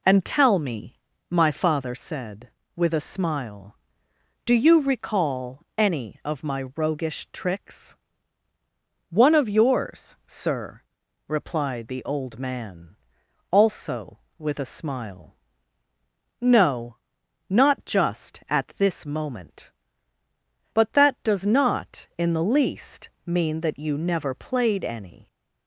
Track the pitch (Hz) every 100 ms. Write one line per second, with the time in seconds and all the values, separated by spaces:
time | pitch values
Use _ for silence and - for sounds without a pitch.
0 | 190 196 - - 269 190 143 110 110 _
1 | _ _ _ 175 160 - 180 147 127 123
2 | - 147 113 104 - _ _ - 170 156
3 | - - 175 151 120 101 95 _ _ _
4 | _ _ _ _ - 240 277 330 277 262
5 | - 208 156 127 127 135 _ - 208 160
6 | 110 - 143 151 151 135 131 147 156 156
7 | 160 - - - 185 190 - - - -
8 | _ _ _ _ _ _ _ _ _ _
9 | _ 170 269 311 220 208 240 233 101 -
10 | - - _ - 170 127 107 - _ _
11 | _ _ - 151 - 160 143 120 117 127
12 | - 143 131 117 131 123 110 87 85 98
13 | _ _ _ _ _ 196 220 - - 123
14 | 87 - _ _ 151 143 175 - 156 131
15 | 110 92 80 _ _ _ _ _ _ _
16 | _ _ _ _ 247 247 165 123 120 -
17 | _ _ _ _ _ 196 285 277 - 196
18 | 143 107 - - - 147 - - 196 -
19 | 147 151 151 110 80 - - _ _ _
20 | _ _ _ _ _ _ _ - 220 285
21 | 285 - - 196 196 247 262 117 - -
22 | - - 170 165 180 277 226 98 - -
23 | - _ - 175 160 156 160 - 151 147
24 | 170 170 143 127 - 254 240 202 - 117
25 | 95 - - _ _ _